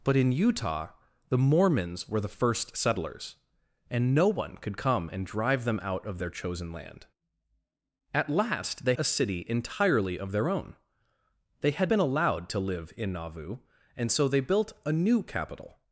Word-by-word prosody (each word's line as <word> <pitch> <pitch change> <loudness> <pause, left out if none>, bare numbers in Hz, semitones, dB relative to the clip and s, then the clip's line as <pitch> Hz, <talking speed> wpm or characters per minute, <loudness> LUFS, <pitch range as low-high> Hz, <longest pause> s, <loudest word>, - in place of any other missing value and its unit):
But 135 0 +3
in 130 -1 +5
Utah 155 - +1 0.4
the 125 - +3
Mormons 135 - +3
were 110 - 0
the 105 - -3
first 120 +2 -1
settlers, - - -2 0.5
and 125 +2 +1
no 165 +7 +6
one 215 - -1
could 105 -2 -7
come 105 -9 0
and 95 0 -5
drive 115 +7 0
them 115 -3 0
out 95 -1 -4
of 100 -4 -7
their 90 0 -3
chosen 85 0 -7
land. 85 -3 -14 1.1
At - - +1
last 210 - -1
they 125 0 +3
a - - -2
city 90 -3 +1
entirely 115 - +1
of 95 0 -7
their 105 +2 +1
own. - - -4 0.8
They 145 0 +2
had 190 +8 +1
been 220 -3 +4
allowed 145 - +1
to 105 - -1
live 90 -4 -4
in 105 -5 -3
Nauvoo, 85 - -9 0.4
and 120 -2 -1
so 145 -2 +4
they 135 0 +3
built 200 +10 +1
a 150 - 0
new 200 +8 +3
capital. - - -8
120 Hz, 175 wpm, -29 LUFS, 95-145 Hz, 1.1 s, no